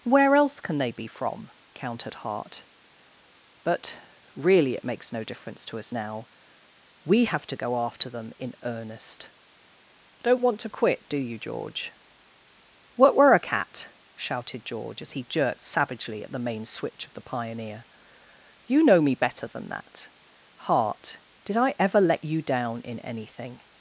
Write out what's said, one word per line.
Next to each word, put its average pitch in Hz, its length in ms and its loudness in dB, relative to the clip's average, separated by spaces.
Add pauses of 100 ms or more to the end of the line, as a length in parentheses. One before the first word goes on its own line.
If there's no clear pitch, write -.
"Where 277 320 6
else 285 240 4
can 151 200 -2
they 127 120 0
be 110 140 -10
from?" - 460 -6 (220)
countered 117 420 -8
Hart. - 480 -8 (1000)
"But, - 340 -4 (380)
really 151 380 4
it - 100 -6
makes 120 280 -4
no 113 120 -6
difference 110 420 -10
to - 120 -10
us 110 160 -6
now. 110 360 -8 (800)
We 220 200 6
have - 220 -2
to 131 100 -6
go 120 200 -4
after 120 320 -2
them 113 300 -10
in 123 240 -8
earnest. 113 680 -8 (960)
Don't 247 180 4
want 247 200 2
to 220 80 -8
quit, - 400 0
do 147 80 -2
you, 120 200 -4
George?" 113 560 -8 (1000)
"What 240 200 6
were 269 180 8
a 180 60 6
cat?" - 500 -4 (260)
shouted 123 500 -8
George, 113 360 -8
as 117 100 -10
he 135 120 -8
jerked 131 420 -2
savagely 117 600 -2
at - 80 -14
the 135 80 -6
main 113 260 -4
switch - 420 -4
of - 60 -20
the 117 80 -12
Pioneer. 113 640 -8 (840)
"You 294 180 4
know 190 160 8
me 139 140 4
better - 320 -2
than 98 220 -12
that, - 400 -12 (480)
Hart. - 640 -2 (260)
Did 208 120 -4
I 254 220 2
ever 196 220 4
let 165 240 4
you 156 180 -2
down 120 380 0
in 117 180 -10
anything?" 120 600 -10 (200)